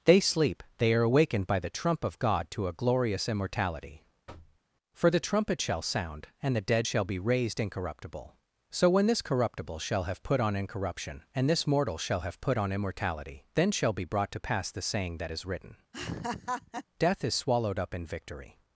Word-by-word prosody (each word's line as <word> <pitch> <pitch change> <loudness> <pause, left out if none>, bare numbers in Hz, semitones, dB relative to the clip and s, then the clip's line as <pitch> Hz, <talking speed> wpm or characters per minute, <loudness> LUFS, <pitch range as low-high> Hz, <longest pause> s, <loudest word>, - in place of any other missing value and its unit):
They 170 +4 +11
sleep; 160 -6 +2 0.2
they 115 -2 +5
are 115 - +5
awakened 120 -4 +5
by 95 0 +1
the 85 -1 -6
trump 170 - -1
of - - -3
God 95 -9 +1
to 100 -4 -3
a 90 - -4
glorious 120 -1 +1
immortality. 90 -8 -3 0.9
"For 170 - +5
the 175 - +4
trumpet 210 0 0
shall 80 - -1
sound, 80 -1 -3
and 135 -3 0
the 105 -3 -2
dead 115 -1 +4
shall 105 -4 +1
be 95 -3 -3
raised 120 +2 +1
incorruptible... 95 -7 -6 0.3
So 180 0 +5
when 200 +3 +5
this 235 -1 +3
corruptible 115 - -2
shall - - -1
have - - -6
put 135 -3 +1
on 105 -3 +1
incorruption, 95 -2 -5
and 130 +2 +2
this 165 -1 +3
mortal 140 - +2
shall - - -1
have - - -8
put 130 -5 +1
on 100 -1 0
immortality, 95 -1 -4
then 175 +6 +4
shall 115 - +2
be 95 - -4
brought 100 -1 -1
to - - -7
pass - - -2
the - - -9
saying 90 -4 -2
that 80 -1 -6
is 80 - -6
written, - - -8 1.2
Death 175 +4 +2
is - - +1
swallowed 120 -7 +1
up 90 - -4
in 85 -2 -6
victory." - - -12
110 Hz, 190 wpm, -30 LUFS, 95-140 Hz, 1.2 s, They